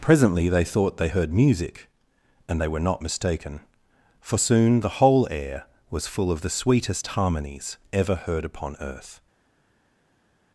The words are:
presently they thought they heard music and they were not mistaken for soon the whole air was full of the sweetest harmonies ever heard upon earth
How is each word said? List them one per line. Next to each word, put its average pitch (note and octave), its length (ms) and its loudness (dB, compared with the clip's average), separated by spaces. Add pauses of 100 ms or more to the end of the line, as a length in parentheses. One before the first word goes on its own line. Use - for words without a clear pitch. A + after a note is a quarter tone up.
presently G2 480 4
they F2 140 2
thought G2 340 0
they E2 120 -2
heard D#2+ 260 -2
music G#2 560 2 (580)
and E2 140 -2
they D#2 80 0
were D#2 100 -4
not F2+ 240 -2
mistaken D#2 580 -6 (600)
for - 180 -4
soon A2+ 440 4
the - 200 -4
whole C3+ 300 4
air C#2 340 -8 (240)
was D#2+ 160 -4
full F#2 260 -2
of D#2 100 -2
the F#2 100 -4
sweetest - 560 -2
harmonies D2+ 720 -4 (140)
ever G2 240 0
heard D#2+ 300 -4
upon C#2+ 340 -10
earth C2+ 420 -14 (1300)